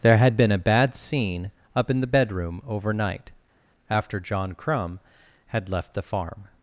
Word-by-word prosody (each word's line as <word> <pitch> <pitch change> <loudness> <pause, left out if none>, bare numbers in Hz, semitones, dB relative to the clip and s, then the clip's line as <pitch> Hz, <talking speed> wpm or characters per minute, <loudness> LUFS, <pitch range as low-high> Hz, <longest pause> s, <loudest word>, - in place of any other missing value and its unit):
There 115 -1 +8
had 125 +1 +6
been 115 -2 +5
a 100 - +4
bad 115 +8 +4
scene 100 -11 0 0.2
up 125 0 +2
in 130 0 +1
the 130 - -1
bedroom 95 -10 +1
overnight, 105 -2 -3 0.6
after 105 -1 -1
John 95 0 -4
Crumb 95 - -3 0.5
had 95 - -4
left 90 -3 -5
the - - -4
farm. 105 -4 -7
105 Hz, 165 wpm, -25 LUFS, 95-120 Hz, 0.6 s, There